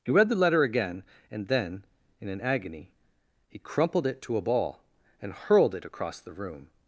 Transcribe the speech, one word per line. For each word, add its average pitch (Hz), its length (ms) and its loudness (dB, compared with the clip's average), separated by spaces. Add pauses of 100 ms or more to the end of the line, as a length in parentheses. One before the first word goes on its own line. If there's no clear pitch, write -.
He - 80 -2
read 208 180 6
the 240 60 2
letter 165 280 4
again 101 400 -2 (260)
and 107 180 -6
then 98 380 -2 (340)
in - 80 -10
an 98 140 -6
agony 92 520 -4 (580)
he - 100 -16
crumpled 135 480 0
it 127 160 -4
to 117 140 -4
a 101 40 0
ball 92 400 -2 (400)
and 101 120 -10
hurled 151 420 4
it 87 100 -10
across 85 340 -8
the 87 140 -18
room. 80 360 -10 (200)